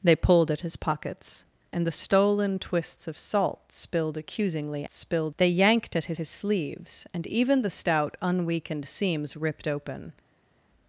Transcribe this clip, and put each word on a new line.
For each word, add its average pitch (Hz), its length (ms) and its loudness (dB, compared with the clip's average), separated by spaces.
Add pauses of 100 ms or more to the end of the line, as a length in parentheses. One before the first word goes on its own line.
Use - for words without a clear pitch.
They 170 120 8
pulled 170 340 6
at 151 120 -2
his 165 140 -6
pockets - 680 -6 (280)
and 175 140 0
the 165 40 0
stolen 202 680 2
twists - 480 -4
of 156 100 -10
salt - 520 0
spilled 156 480 -2
accusingly 151 720 -4
spilled. 156 500 -2
They 180 100 4
yanked 190 480 4
at 160 80 0
his 165 160 -4
his 156 160 -4
sleeves - 840 -4
and 165 140 -4
even 254 340 2
the 202 100 0
stout, 151 500 0
unweakened 170 680 0
seams 156 480 -2
ripped 151 320 -4
open. 147 460 -6 (760)